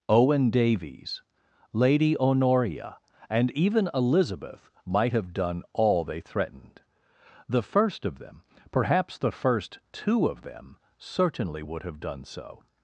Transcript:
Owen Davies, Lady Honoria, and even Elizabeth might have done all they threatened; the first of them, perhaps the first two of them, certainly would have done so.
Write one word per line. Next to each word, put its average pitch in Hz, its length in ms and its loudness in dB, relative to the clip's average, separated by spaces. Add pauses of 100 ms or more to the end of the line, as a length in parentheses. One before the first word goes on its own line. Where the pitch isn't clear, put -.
Owen 127 400 6
Davies, 104 720 0 (520)
Lady 147 440 2
Honoria, 127 800 2 (320)
and 120 220 2
even 196 420 2
Elizabeth 123 760 -2 (160)
might 107 280 0
have 95 220 -2
done 87 300 -4 (100)
all 98 320 2
they 78 160 -8
threatened; - 600 -6 (680)
the 127 140 2
first - 420 -2
of 69 140 -4
them, - 240 -18 (280)
perhaps 160 460 0
the 120 140 0
first - 480 -2 (140)
two 208 340 0
of 73 160 -4
them, - 340 -16 (220)
certainly 92 640 -4
would 78 220 -8
have 78 180 -10
done 71 240 -8
so. - 400 -16 (180)